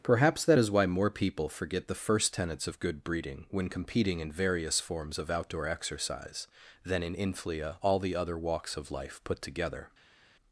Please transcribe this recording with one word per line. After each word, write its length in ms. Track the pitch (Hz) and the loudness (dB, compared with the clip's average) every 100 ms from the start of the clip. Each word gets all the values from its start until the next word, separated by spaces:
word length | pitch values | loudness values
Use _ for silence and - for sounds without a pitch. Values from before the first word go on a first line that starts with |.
Perhaps 420 | - 117 147 - | 4 6 6 6
that 140 | - 147 | 6 6
is 140 | 107 | 8
why 160 | 104 95 | 4 4
more 240 | 90 104 | 4 2
people 380 | - 98 - 76 | 2 0 0 -4
forget 400 | - 82 90 - | -4 -4 -4 -4
the 60 | |
first 380 | 92 - 107 - | -6 2 2 2
tenets 360 | - 87 78 - | 0 -2 -2 -6
of 120 | - | -4
good 240 | 90 76 | -4 -4
breeding 440 | - 82 73 69 - | -4 -4 -4 -10 -6
when 180 | 98 92 | -4 -2
competing 520 | 92 87 120 101 85 | -4 -2 2 2 0
in 120 | 78 | -4
various 480 | 78 95 90 78 - | 0 0 0 0 -2
forms 380 | - 82 76 76 | -2 -6 -4 -6
of 140 | 80 | -2
outdoor 360 | 85 82 85 76 | -4 -2 -4 -4
exercise 800 | 82 - 73 - 67 - - - - - - | -4 -6 -6 -6 -6 -10 -12 -14 -18 -20 -14
than 180 | 87 92 | -2 -2
in 120 | 85 | -2
inflia 640 | 87 98 90 - 80 78 80 | -2 -2 -2 -4 -4 -4 0
all 180 | 98 98 | 2 2
the 160 | 95 | 2
other 220 | 87 85 85 | 0 -2 -2
walks 400 | 82 82 - - | -2 -2 -4 -8
of 140 | 76 | -6
life 300 | 71 67 - | -8 -8 -12
put 160 | - 87 | -6 -6
together. 480 | - 76 82 - - _ _ _ _ _ _ | -4 -4 -4 -6 -14 _ _ _ _ _ _